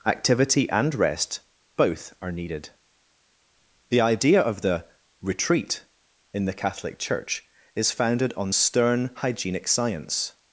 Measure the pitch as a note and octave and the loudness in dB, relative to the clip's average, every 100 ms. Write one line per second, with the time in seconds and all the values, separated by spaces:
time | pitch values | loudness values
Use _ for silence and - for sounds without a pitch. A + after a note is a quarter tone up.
0 | A2 - - B2 C3+ D3 B2 G2+ C#3+ C3 | 0 0 2 2 4 2 2 2 0 2
1 | E2 D2 - - _ _ _ - C#3+ - | 0 0 -6 -8 _ _ _ 2 2 2
2 | - - F#2 F2 E2+ D#2 - _ _ _ | -8 -10 -8 -6 -6 -8 -10 _ _ _
3 | _ _ _ _ _ _ _ _ _ B2 | _ _ _ _ _ _ _ _ _ 2
4 | A2+ A2+ C3+ G3 A#2 G2+ F#2+ E2+ - _ | 4 4 6 6 4 0 0 0 -4 _
5 | _ _ F#2 - - E3+ - - _ _ | _ _ -6 -4 0 0 0 -10 _ _
6 | _ _ _ G2+ F#2+ F#2 G2 - E2+ - | _ _ _ -4 -2 -2 -6 -4 -10 -8
7 | - E2 - - _ _ _ - A2 - | -4 -4 -4 -8 _ _ _ -4 -4 0
8 | A#2 A#2+ B2+ - G2 F#2+ - A#2+ A#2+ B2 | 0 2 0 -2 -2 0 2 4 2 2
9 | B2+ - C3 A#2 F#2 F2+ - - A#2+ E2+ | -2 -4 -4 -2 -4 -4 -2 -2 -2 -4
10 | C#2 - - _ _ | -6 -6 -6 _ _